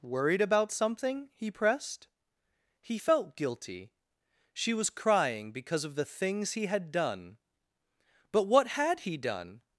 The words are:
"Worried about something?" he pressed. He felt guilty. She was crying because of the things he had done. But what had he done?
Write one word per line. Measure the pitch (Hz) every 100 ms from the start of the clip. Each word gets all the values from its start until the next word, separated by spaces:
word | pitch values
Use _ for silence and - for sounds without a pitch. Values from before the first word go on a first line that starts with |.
"Worried | 123 127 143 190
about | 202 214 214
something?" | - 220 226 262 269 277
he | _ 220
pressed. | - 214 269 - - - _ _ _ _ _ _ _
He | -
felt | 226 - 320 180
guilty. | - 139 120 - 90 95 _ _ _ _ _ _
She | - -
was | 226 214
crying | - 220 202 143 110 107
because | 120 - 165
of | 151
the | 143
things | 139 - 190 202 208
he | 220
had | 202 202 165
done. | 175 147 95 87 110 _ _ _ _ _ _ _ _ _
But | 214
what | 196 262 254
had | 269 302 349
he | 196 156
done? | 123 98 87 107 _